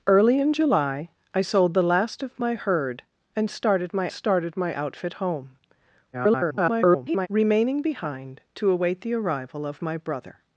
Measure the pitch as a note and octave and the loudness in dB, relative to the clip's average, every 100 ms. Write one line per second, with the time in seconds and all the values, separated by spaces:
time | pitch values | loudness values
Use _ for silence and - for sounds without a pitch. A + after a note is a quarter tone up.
0 | - G3 A3+ C4+ C#4+ D4+ D#4 F3+ C#3+ C#3 | 6 6 6 4 2 2 2 4 2 -4
1 | E3+ _ _ F#3+ F#3+ G3+ F3+ F3+ F3 F3 | -8 _ _ -4 0 2 4 4 4 2
2 | A3+ - B3+ - A#3+ A#3 - E3+ C3+ B2 | 0 -6 -10 -4 -4 -2 -2 0 -2 -8
3 | _ _ _ - G#3+ - A3+ F#3+ F3+ G3 | _ _ _ -4 -4 -2 0 0 0 -4
4 | F#3 - A3 F#3 E3 F#3 F3 C#3+ D3 - | -4 -4 0 0 0 -4 -4 -4 -6 -6
5 | F3 - F#3 D#3 C3 _ _ _ _ _ | -10 -4 -4 -4 -8 _ _ _ _ _
6 | _ B2 B2+ A3+ E3 C3 F#3 A3+ F#3 F3 | _ -2 0 2 0 0 0 2 4 2
7 | B2+ E4 - G#3 G#3+ G#3+ A#3+ C#4+ D4+ C#4 | 0 -4 0 0 2 2 2 0 -4 -4
8 | D#3 C3 C3+ C3+ _ - G3+ F3+ F3 F#3 | -8 -8 -12 -16 _ -2 0 2 0 -2
9 | A3+ A#3 G3+ C#3 B2+ D3+ D3 C#3+ D#3+ D#3+ | -4 -4 -2 -4 -6 -8 -8 -6 -6 -6
10 | - C3+ - - _ | -6 -8 -8 -20 _